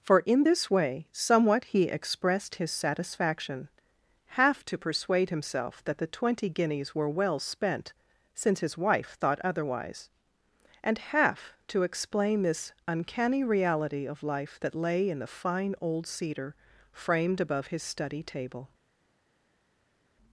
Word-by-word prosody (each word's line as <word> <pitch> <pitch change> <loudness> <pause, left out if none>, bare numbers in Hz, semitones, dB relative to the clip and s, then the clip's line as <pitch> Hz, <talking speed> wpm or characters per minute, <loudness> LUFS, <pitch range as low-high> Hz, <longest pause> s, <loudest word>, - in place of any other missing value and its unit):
For 190 -2 +8
in 245 +8 +5
this 335 -6 +4
way 160 -6 +2
somewhat 230 0 +5
he 185 -5 +3
expressed 180 +5 -1
his 165 -4 -3
satisfaction, 155 -3 -2 0.6
half 265 +2 +4
to 180 - -4
persuade 180 +3 +1
himself 155 -4 -4
that 150 -1 -3
the 165 - -2
twenty 225 +3 -1
guineas 150 -4 -2
were 150 -1 0
well 195 +7 0
spent - - -3 0.4
(since 200 -5 +1
his 160 -2 -3
wife 200 +5 +1
thought 140 +1 +1
otherwise), 155 -9 -4 0.7
and 220 0 +1
half 300 0 +2
to 195 -4 +1
explain 205 +3 0
this 160 -3 -1
uncanny 235 +11 0
reality 165 - +1
of 145 +2 -9
life 145 -1 -5
that - - -3
lay 170 +4 +1
in 170 -6 -3
the 130 - -7
fine 185 +2 -3
old 165 -1 -3
cedar 150 -5 -6 0.4
framed 175 +2 +1
above 145 -6 -1
his 165 -3 -5
study 150 -1 -5
table. 130 -4 -9
170 Hz, 135 wpm, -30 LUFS, 150-195 Hz, 0.7 s, For